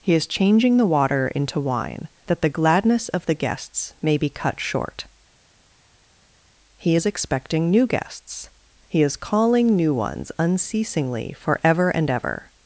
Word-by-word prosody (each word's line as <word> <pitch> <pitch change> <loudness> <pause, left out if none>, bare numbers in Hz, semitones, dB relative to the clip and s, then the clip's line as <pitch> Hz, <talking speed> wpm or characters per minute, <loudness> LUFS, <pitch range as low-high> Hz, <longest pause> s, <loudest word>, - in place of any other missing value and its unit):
He 175 -4 +3
is 160 - +2
changing 220 +5 +4
the 240 - +5
water 140 -6 +2
into 140 +1 -2
wine 135 +3 -4 0.2
that 175 -4 -2
the 160 - +3
gladness 185 +10 +2
of 180 -1 -5
the 160 - +2
guests - - -5
may 155 -1 +2
be 150 0 -1
cut - - -5
short. - - -5 1.7
He 165 -1 +1
is 165 +2 +1
expecting 160 -3 -1
new 230 +7 +5
guests, - - -6 0.4
He 160 - +1
is 140 -2 +1
calling 230 +2 +3
new 160 -5 +2
ones 110 -5 -5
unceasingly 170 - -2
for 150 - -2
ever 170 +3 +4
and 160 -5 0
ever.... 125 -2 -4
165 Hz, 150 wpm, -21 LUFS, 145-205 Hz, 1.7 s, the